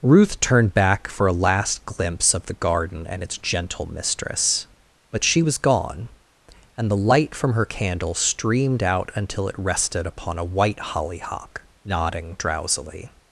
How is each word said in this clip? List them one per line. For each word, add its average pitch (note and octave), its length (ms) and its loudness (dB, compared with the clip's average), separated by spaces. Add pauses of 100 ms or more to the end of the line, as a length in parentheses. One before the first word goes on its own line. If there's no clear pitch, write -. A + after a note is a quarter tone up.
Ruth F#3 360 8
turned A#2 340 4
back G2 340 4
for - 200 0
a F#2 60 4
last F#2 520 0
glimpse - 480 0
of F#2 140 -4
the - 80 -6
garden E2 560 -2
and F#2+ 120 -8
its - 160 -10
gentle - 480 -4
mistress, - 800 -4 (460)
but A2 120 -2
she - 180 4
was D#3 180 0
gone, A2+ 500 0 (680)
and A2 140 0
the G2+ 40 2
light B2 380 2
from B2+ 200 0
her A2 120 2
candle F2 480 -4
streamed B2 720 0
out F#2 320 0
until G2 320 -4
it - 100 -6
rested F2+ 480 -2
upon E2+ 320 -8
a E2+ 60 -4
white G2 340 0
hollyhock, - 840 -8 (220)
nodding E2+ 540 -4
drowsily. - 720 -4 (220)